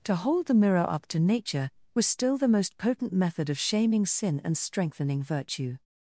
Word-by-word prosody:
"To 200 - +1
hold 305 - 0
the 265 - +3
mirror 195 -5 +5
up 155 -1 -4
to 165 - -2
Nature," 170 - 0 0.2
was 230 -4 +3
still 260 +2 +1
the 270 -1 +1
most 205 -5 +2
potent 240 +1 -2
method 170 -5 -1
of 145 - -2
shaming 215 +2 +2
sin 175 -5 0
and 165 - -1
strengthening 145 -6 -2
virtue. 135 -3 -5
185 Hz, 190 wpm, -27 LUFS, 150-225 Hz, 0.2 s, mirror